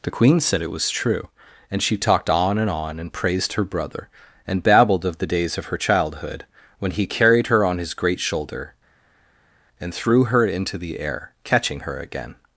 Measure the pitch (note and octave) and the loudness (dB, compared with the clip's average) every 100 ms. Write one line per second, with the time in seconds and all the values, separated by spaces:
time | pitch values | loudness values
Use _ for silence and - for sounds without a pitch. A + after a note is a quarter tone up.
0 | - - A#2 E3 - F2 E2 E2 - - | -8 4 6 6 2 -2 -2 -4 -4 -2
1 | B2 F#2 - _ - - _ G2 - G#2 | -2 -2 -4 _ -20 -20 _ -4 -2 -2
2 | - F#2 - E2+ F#2 G#2 G#2+ D#2+ D#2 D#2+ | 2 2 2 2 2 0 0 -2 -4 -6
3 | E2 - F#2 F#2 - - G2 F2 D2+ - | -10 -4 -2 -2 -2 -4 -2 -4 -6 -8
4 | - - - _ - F#2+ G#2 G#2+ A#2+ F#2 | -14 -20 -20 _ -4 0 6 6 6 2
5 | F2+ E2 F2 F2 E2+ - - F2+ - G2 | 0 -4 -2 0 -2 -4 -6 -4 0 2
6 | D#2 D#2 D2+ D2+ - _ _ _ F#2+ E2 | 0 -6 -10 -10 -16 _ _ _ -4 -2
7 | F#2+ - A2+ A#2 A2+ A2+ F#2+ F2+ E2+ - | -4 4 6 6 4 2 2 -2 -6 -2
8 | F2+ F2+ - E2 D2 C2 - _ _ _ | -2 -2 -4 -4 -4 -10 -12 _ _ _
9 | _ _ _ _ _ _ _ _ F2 - | _ _ _ _ _ _ _ _ -10 -4
10 | A#2 B2 B2 B2 A2 F2+ G2 F2+ E2+ - | 2 4 4 2 2 0 -4 -6 -8 -6
11 | D2+ B1+ - _ - A#2+ - C#2+ - C2+ | -6 -6 -12 _ 0 2 2 -6 -8 -8
12 | C#2+ C#2 A#1 - _ | -8 -10 -10 -16 _